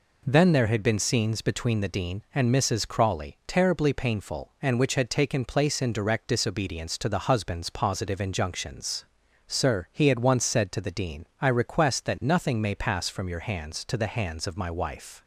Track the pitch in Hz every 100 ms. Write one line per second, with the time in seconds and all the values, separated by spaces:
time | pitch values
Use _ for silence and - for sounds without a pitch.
0 | _ _ - 139 185 147 110 113 98 107
1 | - 123 110 110 - - 123 110 98 101
2 | 87 98 _ 143 120 131 - 113 - -
3 | 113 82 73 - - 180 185 165 151 -
4 | 127 107 - 76 65 _ 143 120 131 -
5 | 123 - 143 139 120 143 147 - 127 107
6 | 104 113 - 120 - 101 95 82 82 -
7 | 117 98 - 127 - 87 85 - 107 90
8 | 95 95 98 95 95 85 78 65 - -
9 | - _ _ _ _ - 135 101 - -
10 | 147 120 123 123 - 127 101 - 92 87
11 | 90 76 - _ 139 120 117 - 151 -
12 | - 95 123 175 - 113 107 101 - 92
13 | - - 92 85 - 92 78 - - 104
14 | 107 120 92 80 98 87 87 85 82 67
15 | - -